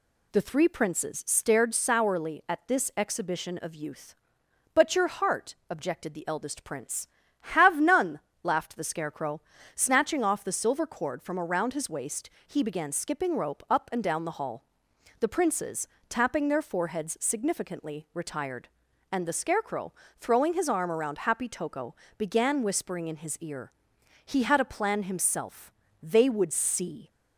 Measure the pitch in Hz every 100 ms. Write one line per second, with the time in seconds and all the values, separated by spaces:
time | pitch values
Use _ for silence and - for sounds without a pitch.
0 | _ _ _ 208 - 262 339 - 214 165
1 | - - - - - 220 233 - - 233
2 | 214 180 160 151 - 175 - 262 - -
3 | 208 - 180 175 - 180 165 160 151 135
4 | - _ _ _ _ _ _ - 330 370
5 | 349 - 392 139 - - _ 165 180 165
6 | 160 151 151 156 147 - - 139 110 -
7 | - _ _ _ - 311 359 302 311 370
8 | 190 147 _ _ 175 160 - - 156 -
9 | 151 - 156 156 _ - - - - 262
10 | 302 302 208 196 - 180 220 277 320 -
11 | 151 127 - 185 170 180 233 269 - 156
12 | 135 - - _ _ 294 220 180 147 -
13 | - 294 370 285 151 143 - 240 - 240
14 | 190 160 165 - 135 113 _ _ _ _
15 | _ _ 220 - 349 - - - - _
16 | _ - 254 311 294 294 - 180 170 170
17 | 156 - - 226 277 339 190 165 156 151
18 | - 170 165 156 139 123 - _ _ _
19 | _ 190 170 - - 392 - 147 90 _
20 | - _ - 240 311 349 294 196 175 160
21 | 151 147 - 226 247 - 160 135 117 -
22 | - _ 208 226 254 294 214 185 - 180
23 | 165 156 160 - 165 139 110 _ _ _
24 | _ _ - 277 226 285 254 - 208 208
25 | 185 185 - 165 110 - - _ _ _
26 | 160 214 262 214 170 - - - 196 147
27 | - _ _